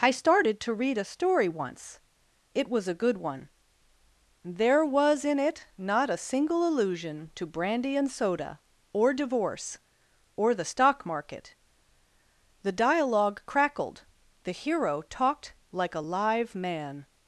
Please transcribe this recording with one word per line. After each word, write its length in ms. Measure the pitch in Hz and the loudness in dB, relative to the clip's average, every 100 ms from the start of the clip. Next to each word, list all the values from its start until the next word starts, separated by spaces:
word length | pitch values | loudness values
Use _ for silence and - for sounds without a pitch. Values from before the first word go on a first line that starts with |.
I 60 | 254 | 2
started 500 | 262 320 381 220 208 | 2 4 6 4 0
to 120 | - | -4
read 240 | 214 262 240 | -2 -2 -2
a 80 | |
story 420 | 196 - 359 370 190 | -4 -2 2 4 2
once. 520 | 165 127 107 - - _ _ _ _ _ | -2 -8 -10 -18 -20 _ _ _ _ _
It 120 | - 269 | -4 -2
was 200 | 233 185 | -2 -2
a 80 | |
good 240 | 170 233 196 | -2 -2 0
one. 300 | 165 135 135 _ _ _ _ _ _ _ _ _ | -6 -8 -14 _ _ _ _ _ _ _ _ _
There 400 | 175 175 226 285 | -14 0 4 4
was 400 | 311 269 294 294 | 4 4 4 2
in 140 | 294 285 | 0 0
it 300 | 285 311 - - | 0 -2 -20 -10
not 320 | 190 214 262 | 0 0 0
a 80 | 175 | -2
single 500 | - 262 311 339 339 | -2 -2 0 2 2
allusion 640 | 294 196 170 165 151 160 | 2 0 -2 -6 -10 -12
to 100 | - | -10
brandy 500 | 170 160 185 240 262 | -8 -4 -2 -2 0
and 140 | 277 277 | 0 -2
soda, 500 | - 214 165 139 147 _ _ _ | 0 -2 -2 -6 -12 _ _ _
or 200 | 208 240 | 0 2
divorce, 640 | 262 269 247 180 - - - _ _ _ _ _ | 2 -2 0 -2 -4 -12 -14 _ _ _ _ _
or 200 | - 220 | 0 0
the 100 | 214 | 0
stock 400 | 160 - 262 269 | -4 4 4 4
market. 480 | - 156 - - - _ _ _ _ _ _ _ _ _ _ _ | -6 -6 -8 -16 -16 _ _ _ _ _ _ _ _ _ _ _
The 80 | 196 | -6
dialogue 720 | 185 233 330 269 214 208 202 | 2 2 4 4 4 2 -2
crackled. 600 | - 285 285 - 127 - - _ _ _ | -2 2 2 0 -6 -8 -20 _ _ _
The 100 | - | -10
hero 500 | 175 285 330 180 147 | -6 -2 0 0 -2
talked 500 | - - 254 294 - - _ | -6 0 0 0 -12 -20 _
like 220 | 180 175 | -4 -2
a 80 | 165 | -2
live 560 | 151 180 214 226 233 | -4 -2 0 0 -2
man. 500 | 190 180 165 147 143 139 _ | -4 -4 -4 -6 -12 -16 _